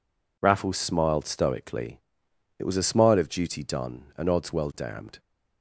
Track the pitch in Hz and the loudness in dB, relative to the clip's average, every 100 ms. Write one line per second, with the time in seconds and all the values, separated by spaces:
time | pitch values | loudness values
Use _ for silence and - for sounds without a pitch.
0 | _ _ _ _ 98 101 95 90 - 87 | _ _ _ _ 2 4 0 -4 -2 0
1 | 80 78 - - 78 60 - 58 58 - | 2 0 -4 -2 -2 -2 -8 -8 -8 -12
2 | _ _ _ _ _ _ - 95 92 110 | _ _ _ _ _ _ -2 -2 0 6
3 | 113 104 78 - 85 - 69 71 62 62 | 8 6 2 -4 -4 -6 -6 -6 -6 -10
4 | 67 - 87 87 - 85 73 - 62 52 | -18 -4 0 0 0 -4 -4 -6 -10 -10
5 | 52 - _ _ _ _ | -16 -20 _ _ _ _